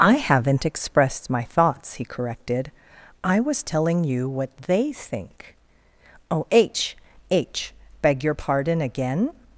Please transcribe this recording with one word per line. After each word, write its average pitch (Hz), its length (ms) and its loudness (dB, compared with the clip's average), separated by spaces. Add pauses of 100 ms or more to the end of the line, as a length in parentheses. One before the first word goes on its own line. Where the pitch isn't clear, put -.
"I 196 100 6
haven't 139 520 2
expressed - 640 0
my 123 140 -2
thoughts," - 500 0
he - 100 -10
corrected. 123 680 -6 (520)
"I 190 160 2
was 269 220 -2
telling 165 420 0
you 127 240 0
what 131 220 -4 (160)
they 226 260 0
think." - 640 -12 (760)
"Oh 156 200 -2
h - 460 2 (320)
h - 420 -2 (300)
beg 139 220 2
your 151 100 0
pardon 147 500 -2
again!" 139 500 -2 (260)